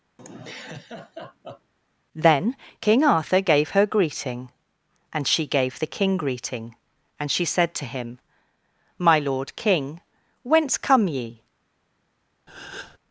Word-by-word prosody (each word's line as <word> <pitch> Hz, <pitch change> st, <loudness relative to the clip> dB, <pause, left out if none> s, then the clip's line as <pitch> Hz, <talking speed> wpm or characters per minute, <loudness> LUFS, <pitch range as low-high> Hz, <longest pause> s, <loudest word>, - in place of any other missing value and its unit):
Then 165 Hz, -, +3 dB, 0.2 s
King 220 Hz, +7 st, +4 dB
Arthur 185 Hz, -, +3 dB
gave 155 Hz, -4 st, +2 dB
her 200 Hz, +1 st, +4 dB
greeting 140 Hz, -, -3 dB, 0.6 s
and 150 Hz, -4 st, -3 dB
she 160 Hz, -, +2 dB
gave 130 Hz, -3 st, -1 dB
the 155 Hz, -, -3 dB
King 195 Hz, +2 st, -1 dB
greeting, 125 Hz, -6 st, -6 dB, 0.4 s
and 145 Hz, -1 st, -3 dB
she 175 Hz, -, +1 dB
said 170 Hz, 0 st, +1 dB
to 145 Hz, -, -4 dB
him," 125 Hz, -1 st, -9 dB, 0.8 s
My 165 Hz, -3 st, +5 dB
lord 135 Hz, -2 st, -4 dB
King, 165 Hz, -6 st, -1 dB, 0.4 s
whence 310 Hz, +2 st, +2 dB
come 260 Hz, -7 st, +3 dB
ye 120 Hz, -7 st, -7 dB
155 Hz, 105 wpm, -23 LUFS, 135-195 Hz, 0.8 s, My